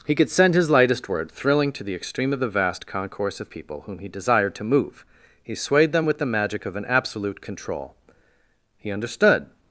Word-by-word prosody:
He 150 Hz, -, 0 dB
could 160 Hz, 0 st, +3 dB
send 185 Hz, -1 st, +5 dB
his 175 Hz, -3 st, +3 dB
lightest 125 Hz, -3 st, +4 dB
word 80 Hz, 0 st, -4 dB
thrilling 140 Hz, +1 st, +1 dB
to -, -, -10 dB
the 100 Hz, -1 st, -6 dB
extreme 130 Hz, +9 st, -4 dB
of 140 Hz, -, -3 dB
the 130 Hz, -2 st, -1 dB
vast 95 Hz, -3 st, -2 dB
concourse 100 Hz, 0 st, -6 dB
of -, -, -11 dB
people 75 Hz, -1 st, -13 dB
whom 100 Hz, -3 st, -12 dB
he 100 Hz, +2 st, -12 dB
desired 100 Hz, +2 st, +1 dB
to 105 Hz, -, -9 dB
move. 140 Hz, +4 st, -1 dB, 0.4 s
He -, -, -9 dB
swayed 150 Hz, +2 st, +3 dB
them 165 Hz, -2 st, +1 dB
with 150 Hz, -1 st, 0 dB
the 150 Hz, -, -1 dB
magic 105 Hz, -4 st, -2 dB
of -, -, -7 dB
an 105 Hz, 0 st, -6 dB
absolute 110 Hz, -6 st, -1 dB
control. -, -, -9 dB, 0.8 s
He 105 Hz, -, -8 dB
understood 115 Hz, +3 st, +2 dB
115 Hz, 205 wpm, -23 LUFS, 100-145 Hz, 0.8 s, send